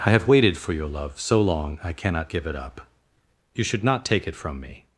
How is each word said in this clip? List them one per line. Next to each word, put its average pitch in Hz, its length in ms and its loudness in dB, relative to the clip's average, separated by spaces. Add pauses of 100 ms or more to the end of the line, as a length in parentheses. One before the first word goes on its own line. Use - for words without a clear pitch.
I 107 60 4
have 92 180 4
waited 120 300 6
for - 160 -6
your 78 140 -4
love 73 320 -8
so 110 220 2
long 78 420 0
I 85 100 -6
cannot 82 380 -4
give 80 180 -4
it 76 80 -6
up; - 320 -12 (640)
you 113 120 -2
should 104 180 -2
not 127 220 0
take - 240 0
it 78 60 -10
from 69 260 -8
me!" 67 240 -16 (120)